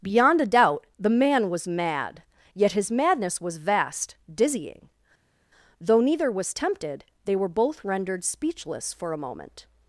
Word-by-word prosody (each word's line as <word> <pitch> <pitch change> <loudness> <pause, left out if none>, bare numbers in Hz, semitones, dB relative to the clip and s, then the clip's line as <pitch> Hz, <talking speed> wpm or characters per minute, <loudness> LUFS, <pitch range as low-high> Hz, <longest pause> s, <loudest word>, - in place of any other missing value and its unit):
Beyond 245 +11 +5
a - - +1
doubt, 240 -9 +5
the 210 - +1
man 250 -2 +4
was 175 0 -4
mad; 170 -2 -3 0.3
yet 205 +1 +2
his 205 0 -1
madness 240 - +1
was 175 -1 -7
vast, 205 +6 -1 0.2
dizzying. 260 - -2 0.9
Though 225 0 +5
neither 295 +3 +2
was 190 -5 -3
tempted, 380 +5 -4 0.2
they 200 - 0
were 195 0 0
both 230 - -1
rendered 190 -2 -4
speechless 330 - -4
for 170 -2 -7
a 155 - -5
moment. 135 -4 -12
205 Hz, 150 wpm, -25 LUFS, 180-265 Hz, 0.9 s, Beyond